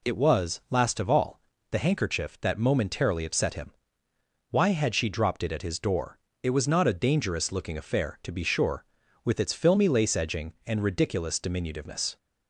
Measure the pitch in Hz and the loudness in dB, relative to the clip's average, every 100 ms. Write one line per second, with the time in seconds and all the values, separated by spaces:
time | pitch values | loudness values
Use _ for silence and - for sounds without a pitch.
0 | 127 98 147 117 85 - _ 127 120 - | -4 2 4 4 0 -6 _ 0 0 0
1 | 98 139 - - _ _ _ 104 151 196 | 2 2 2 -8 _ _ _ -2 0 0
2 | 104 - 76 - 101 95 120 139 98 - | -2 -2 -6 -2 -2 0 2 2 0 0
3 | 127 85 80 - 87 - 67 _ _ _ | 0 0 -2 -2 -2 -4 -12 _ _ _
4 | _ _ _ _ _ 117 185 170 139 - | _ _ _ _ _ 2 2 2 0 0
5 | 113 101 101 - 85 80 87 78 107 90 | -2 0 0 0 -4 -4 -6 -4 -2 -2
6 | 64 - _ _ 127 131 127 165 160 87 | -4 -14 _ _ 0 0 2 2 2 2
7 | 123 151 101 82 - 95 - 78 - 110 | 2 2 2 -2 -2 -4 -4 -8 -2 -2
8 | 76 - - 87 85 - 104 67 _ _ | -2 -6 -8 -4 -2 0 0 -2 _ _
9 | _ _ - 113 98 - 160 202 196 123 | _ _ -2 0 -2 2 4 4 4 4
10 | 110 92 80 82 80 _ - 110 104 90 | 2 0 -2 -4 -8 _ -4 0 0 2
11 | 156 95 82 - 92 90 85 78 73 - | 0 0 -4 -4 -2 -2 -4 -6 -10 -8
12 | - - _ _ | -8 -8 _ _